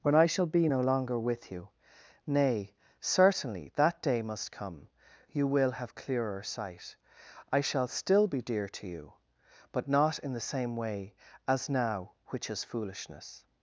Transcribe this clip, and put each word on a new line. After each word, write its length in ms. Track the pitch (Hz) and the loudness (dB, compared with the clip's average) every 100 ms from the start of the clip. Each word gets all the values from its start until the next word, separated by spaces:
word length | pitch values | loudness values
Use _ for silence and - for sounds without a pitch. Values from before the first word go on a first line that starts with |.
When 140 | 147 | 6
I 100 | 151 | 6
shall 220 | 165 - 175 | 6 4 2
be 200 | 175 | 4
no 140 | 160 131 | 4 2
longer 400 | 127 135 123 120 | 2 2 0 -2
with 320 | 117 117 - | -2 -4 -6
you 200 | 90 87 _ _ - - _ | -12 -12 _ _ -20 -20 _
nay! 480 | - 143 139 113 98 _ _ _ | -2 2 2 0 -4 _ _ _
certainly 720 | - - 185 185 135 95 73 | -2 6 6 6 -6 -8 -6
that 260 | - 156 - | 2 2 2
day 220 | 151 120 | 0 0
must 300 | 110 107 - | -2 -6 -10
come! 340 | - 98 78 - _ - - _ | -8 -10 -10 -18 _ -20 -20 _
you 160 | 147 | -2
will 260 | 139 139 131 | 2 4 2
have 260 | 123 123 - | 0 -10 -10
clearer 440 | - 123 113 98 | -4 -2 -2 -4
sight. 540 | - - 98 87 - - _ - - - - | -8 -8 -8 -10 -18 -20 _ -20 -20 -20 -2
I 80 | 143 | -2
shall 300 | 143 143 127 | 0 0 -2
still 400 | - - 196 208 | -4 2 4 4
be 120 | 139 | 0
dear 280 | 117 110 101 | -2 -2 -2
to 180 | - 98 | -6 -8
you, 280 | 85 76 _ _ _ _ - - | -8 -12 _ _ _ _ -20 -6
but 160 | 127 131 | -6 2
not 280 | 139 156 151 | 4 4 0
in 120 | 143 | -6
the 200 | 120 - | -6 -4
same 260 | 139 123 117 | -4 -2 -2
way 380 | 113 104 98 _ - - - | -4 -4 -8 _ -20 -10 -2
as 200 | 135 - | -2 0
now 440 | 135 117 101 92 _ - | 0 0 -2 -6 _ -8
which 220 | 127 - | -6 -4
is 140 | 104 | -8
foolishness. 800 | - 117 101 92 - 76 - - _ _ | -4 -4 -4 -8 -14 -14 -16 -18 _ _